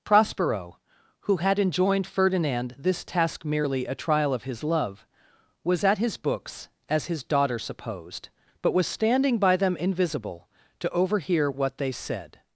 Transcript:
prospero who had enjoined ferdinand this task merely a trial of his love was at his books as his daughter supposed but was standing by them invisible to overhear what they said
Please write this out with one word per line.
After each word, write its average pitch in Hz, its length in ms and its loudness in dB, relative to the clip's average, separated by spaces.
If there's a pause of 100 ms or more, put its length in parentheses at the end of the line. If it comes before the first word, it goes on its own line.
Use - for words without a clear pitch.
prospero 147 720 2 (440)
who 196 160 2
had 190 220 2
enjoined 190 480 2
ferdinand 151 720 0
this 175 280 -2
task - 400 -2
merely 147 400 0
a 135 100 -4
trial 151 380 0
of 120 100 -4
his 123 200 -6
love 143 420 -2 (580)
was 175 200 0
at 196 140 4
his 220 200 -2
books - 520 -4 (200)
as 156 160 0
his 160 180 -6
daughter 139 360 0
supposed 95 680 -10 (320)
but 160 120 2
was 180 140 2
standing 254 500 0
by 185 180 4
them 180 220 0
invisible 151 720 -2 (300)
to - 100 -4
overhear 175 600 0
what 135 280 -4
they 135 140 -2
said 95 480 -8 (160)